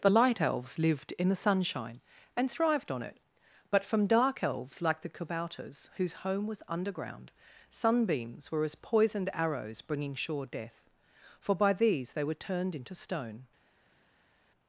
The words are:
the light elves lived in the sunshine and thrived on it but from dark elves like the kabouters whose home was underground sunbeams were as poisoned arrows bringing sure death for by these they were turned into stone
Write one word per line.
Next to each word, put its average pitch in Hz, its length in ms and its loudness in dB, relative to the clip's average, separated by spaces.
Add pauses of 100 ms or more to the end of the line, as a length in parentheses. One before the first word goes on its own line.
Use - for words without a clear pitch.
the 196 80 6
light 226 320 6
elves 127 380 0
lived 160 400 0
in 180 100 2
the 190 80 4
sunshine 143 640 -2 (360)
and 262 140 0
thrived 311 400 0
on 127 120 -2
it - 160 -10 (520)
but 196 140 4
from 208 220 4
dark 240 360 4
elves 127 380 -4
like 160 220 0
the 165 80 -6
kabouters 165 880 -8
whose 180 260 -4
home 196 240 -2
was 220 200 -8
underground 160 640 -6 (380)
sunbeams 156 800 0
were 156 140 0
as 151 120 -4
poisoned 214 580 2
arrows 127 480 -4
bringing 143 320 -4
sure 143 320 -4
death 113 420 -12 (520)
for - 140 0
by 196 200 4
these 180 400 2
they 151 100 -2
were 156 100 -2
turned 180 400 -4
into 135 200 -8
stone 127 520 -8 (1200)